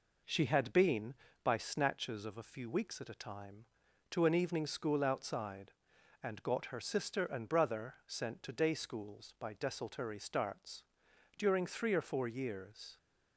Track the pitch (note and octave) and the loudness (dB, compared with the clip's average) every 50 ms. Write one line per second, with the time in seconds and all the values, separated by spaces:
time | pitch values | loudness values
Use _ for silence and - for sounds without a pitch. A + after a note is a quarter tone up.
0 | _ _ _ _ _ - - - D3+ A2 C#3+ C#3 B2 B2 - F3+ F#3+ F3+ B2+ G#2+ | _ _ _ _ _ -4 0 0 2 4 4 4 4 6 6 6 6 6 4 0
1 | G#2+ A#2 C#3+ - - - _ _ _ B2+ A#2+ G#2+ - - - - C#3+ C#3 - - | -2 -4 -10 -12 -18 -20 _ _ _ 2 2 2 0 -4 0 2 2 2 2 0
2 | - - A2+ G#2 G2+ A2 G2 A2+ A2 - - C#3 B2 A2+ B2 F#3+ A3+ - - - | -6 -6 -4 -4 -6 -8 -8 -8 -14 -12 -10 -8 -8 0 0 0 0 -2 -8 -10
3 | C3 - G#2+ _ - A#2+ G2+ G2+ G2+ G2 G2+ G#2 A#2 _ _ _ _ _ _ _ | -10 -12 -12 _ -10 -10 -10 -10 -10 -12 -14 -18 -20 _ _ _ _ _ _ _
4 | _ _ - F3+ E3+ E3 E3 F3 F3+ E3 F3 D#3+ D#3 C#3+ - - - D#3 D3 C#3+ | _ _ 2 6 6 6 6 6 4 2 2 0 0 -2 -4 -2 0 2 2 4
5 | C#3 C3+ C3 - - - - B2 G#2+ G2+ F#2+ G2 G2 - _ _ _ _ _ _ | 4 2 2 0 -2 -4 -4 -2 -4 -4 -6 -10 -12 -16 _ _ _ _ _ _
6 | _ _ - _ - A#2+ A2+ - _ B2+ B2 C3+ - - - A#2 - - - G3+ | _ _ -16 _ -8 -8 -8 -4 _ 0 0 0 0 -6 -8 -6 -6 0 0 0
7 | - - - - F3+ - D3 B2 A2+ - D#3 E3 D#3+ A2 A2+ A2 A2 B2+ - - | -2 0 -2 -2 -2 -2 -2 -6 -2 2 4 4 4 4 2 -4 -4 -8 -14 -18
8 | _ - - - C#3 A2+ A2+ - - - A#2 - D#3+ D#3+ D#3+ - - - - A2 | _ -10 -6 -4 -4 -4 -4 -6 -10 -10 0 2 2 2 2 -2 -6 -6 -6 -8
9 | G2+ G#2 G2+ G#2 - - - _ A#2 A2 G#2+ - - C#3 - - C3 G#2+ - - | -8 -8 -12 -16 -16 -20 -12 _ -8 -8 -6 -4 -4 -4 -2 -4 -8 -6 -4 -4
10 | B2+ A2+ G#2+ G2+ - - - C#3+ A2+ G2+ - - _ - - - _ _ _ _ | -4 -4 -6 -8 -10 -2 0 0 0 0 -2 -8 _ -16 -16 -16 _ _ _ _
11 | _ _ _ _ _ _ _ - G#3 G3+ F#3+ F#3 F3+ - - - A#3 A3+ G3+ E3 | _ _ _ _ _ _ _ 0 2 4 4 4 0 -2 -2 -2 0 2 2 2
12 | - - D#3+ C3+ B2+ A#2 A2+ C3 C3 A#2+ G#2 F#2+ F#2+ G2+ A2 - - - - _ | 2 0 -2 0 0 -2 -2 -2 -2 -2 -2 -4 -8 -12 -14 -16 -16 -16 -16 _
13 | _ _ _ _ _ _ _ | _ _ _ _ _ _ _